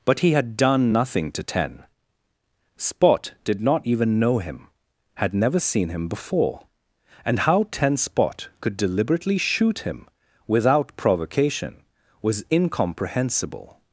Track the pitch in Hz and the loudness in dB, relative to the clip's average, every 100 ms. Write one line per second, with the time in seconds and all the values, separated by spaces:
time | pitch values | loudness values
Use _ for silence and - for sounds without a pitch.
0 | - - 180 151 120 107 131 135 123 110 | 2 2 4 2 0 0 2 4 4 2
1 | 127 95 78 - - 95 71 67 - _ | 0 -2 -4 -6 -4 -4 -4 -8 -20 _
2 | _ _ _ _ _ _ _ _ - - | _ _ _ _ _ _ _ _ -10 4
3 | 175 95 - - - 101 120 156 - 117 | 4 4 -2 -8 -4 0 0 0 0 0
4 | 113 110 113 123 87 65 - _ _ _ | 2 2 2 0 -4 -12 -18 _ _ _
5 | _ - 98 98 113 175 - 110 87 82 | _ -4 -2 2 0 0 -2 -2 -2 -4
6 | 85 104 - 185 85 - _ _ _ _ | -6 -6 -4 -2 0 -4 _ _ _ _
7 | _ - - 117 - 185 214 - 139 143 | _ -10 -4 0 2 2 0 -2 0 0
8 | - - 87 - - _ 113 101 101 92 | -2 0 0 -2 -18 _ -6 -2 -2 0
9 | 113 170 190 196 - - 226 208 - 113 | 0 -2 -2 -2 -2 0 0 0 -6 -8
10 | - _ _ _ - 113 117 147 139 - | -14 _ _ _ 0 2 4 2 0 -2
11 | 113 90 80 - 143 - 65 - _ _ | 0 2 0 0 0 -2 -10 -12 _ _
12 | _ _ 107 101 - 160 180 - 90 82 | _ _ -2 -2 0 0 0 0 -2 -2
13 | 92 127 131 - 73 50 50 _ _ | -4 -2 -2 -4 -6 -10 -16 _ _